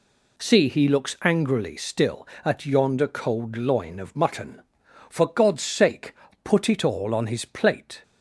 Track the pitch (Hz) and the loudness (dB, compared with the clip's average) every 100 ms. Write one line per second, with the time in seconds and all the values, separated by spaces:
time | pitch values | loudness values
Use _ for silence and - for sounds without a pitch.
0 | _ _ _ _ - 220 135 151 143 139 | _ _ _ _ 4 4 4 2 2 2
1 | - - 175 170 139 127 90 76 - - | 0 -2 0 2 0 0 -2 -10 -10 -2
2 | 135 - - - 156 147 147 135 135 131 | -2 -2 -18 -6 -4 -4 0 2 2 0
3 | 143 - - 113 113 113 123 123 82 92 | -2 -2 -4 -4 -4 -6 -2 -2 -4 -12
4 | 92 143 165 - 78 - _ _ _ - | -12 -2 -2 -2 -14 -18 _ _ _ -20
5 | - - 160 - 214 147 - - 190 - | -16 -2 0 4 2 2 -8 2 2 2
6 | - _ - _ - 208 208 220 156 95 | -18 _ -20 _ 0 2 2 0 0 -2
7 | 104 113 110 117 - - 214 139 _ - | -2 -2 -2 -6 -10 0 0 0 _ -20
8 | _ _ | _ _